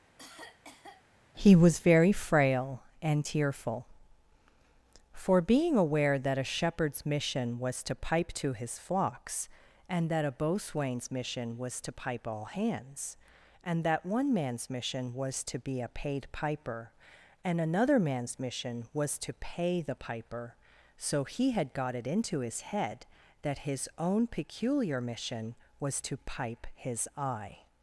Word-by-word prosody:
He 205 -3 +12
was 170 -2 +9
very 170 +3 +8
frail 135 -7 +3 0.2
and 150 -2 +1
tearful; 145 -3 -2 1.2
for 185 -1 +4
being 270 - +5
aware 150 -6 +4
that 135 0 0
a 135 - 0
shepherd's 165 0 -1
mission 135 -5 -1
was 125 0 -3
to 130 - -4
pipe 165 +7 -1
to 145 -3 -1
his 120 -1 -7
flocks, - - -2 0.4
and 170 -2 0
that 160 -2 +1
a 145 - +1
boatswain's 145 -4 -2
mission 125 -2 -5
was 125 -1 -5
to - - -8
pipe 120 -3 -6
all 110 -1 -6
hands, 185 - -4 0.5
and 170 -2 -1
that 165 0 +1
one 255 +8 +1
man's 130 - -1
mission 125 0 -4
was 130 0 -3
to - - -5
be 130 +1 -5
a 120 - -5
paid 140 +1 -6
piper, 145 -7 -5 0.5
and 175 -2 0
another 215 - +4
man's 130 - -1
mission 120 -1 -5
was 145 -1 0
to - - -6
pay 175 0 -2
the 135 -5 -5
piper, 115 0 -9 0.4
so 145 -2 0
he 250 - +1
had 155 - -1
got 130 -2 -2
it 120 - -7
into 195 -5 0
his 115 -3 -4
head - - -4 0.4
that 145 0 -4
his 135 -1 -3
own 195 +8 +2
peculiar 220 - -1
mission 115 -1 -6 0.2
was 140 -3 -1
to 140 - -5
pipe 115 -2 -8
his 120 -4 -3
eye. 125 -8 -6
140 Hz, 145 wpm, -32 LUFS, 125-170 Hz, 1.2 s, He